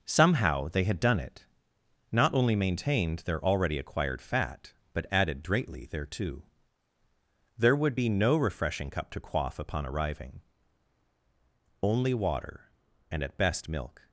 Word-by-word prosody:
Somehow 110 Hz, -, +5 dB
they 95 Hz, +4 st, +1 dB
had 105 Hz, +3 st, 0 dB
done 120 Hz, -4 st, +4 dB
it, -, -, -12 dB, 0.7 s
not 115 Hz, +1 st, +5 dB
only 125 Hz, -5 st, +4 dB
maintained 95 Hz, -, 0 dB
their 85 Hz, -1 st, -4 dB
already 95 Hz, -5 st, +2 dB
acquired 65 Hz, -1 st, -3 dB
fat -, -, -3 dB, 0.2 s
but -, -, -3 dB
added 95 Hz, -8 st, +2 dB
greatly -, -, -2 dB
thereto. 75 Hz, -1 st, -7 dB, 1.2 s
There 120 Hz, +4 st, +6 dB
would 150 Hz, -4 st, +1 dB
be 120 Hz, -1 st, +1 dB
no 110 Hz, +7 st, +4 dB
refreshing 75 Hz, -, -1 dB
cup -, -, -7 dB
to -, -, -7 dB
quaff -, -, -3 dB
upon 75 Hz, -2 st, -5 dB
arriving, 75 Hz, -1 st, -5 dB, 1.4 s
only 125 Hz, +6 st, +2 dB
water, 105 Hz, -6 st, -4 dB, 0.4 s
and 80 Hz, -2 st, -4 dB
at 70 Hz, -, -6 dB
best -, -, +1 dB
milk. 75 Hz, -6 st, -8 dB
95 Hz, 135 wpm, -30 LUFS, 75-120 Hz, 1.4 s, There